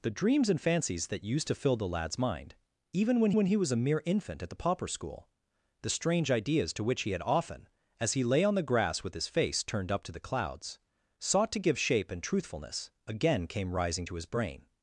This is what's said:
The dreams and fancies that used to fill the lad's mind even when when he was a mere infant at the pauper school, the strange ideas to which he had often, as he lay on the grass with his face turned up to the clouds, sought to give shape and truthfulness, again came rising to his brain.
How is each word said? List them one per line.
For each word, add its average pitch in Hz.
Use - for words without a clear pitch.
The 127
dreams 233
and 170
fancies 165
that -
used 120
to -
fill 131
the 107
lad's 82
mind 98
even 226
when 214
when 214
he 190
was 185
a 123
mere 139
infant 127
at 85
the 92
pauper 170
school, -
the 110
strange 165
ideas 120
to -
which 120
he 104
had 85
often, 117
as 113
he 131
lay 135
on 208
the 180
grass 113
with 85
his -
face 123
turned 95
up 101
to -
the 82
clouds, 85
sought 214
to 220
give 165
shape 107
and 87
truthfulness, -
again 110
came 92
rising 87
to 85
his 82
brain. 92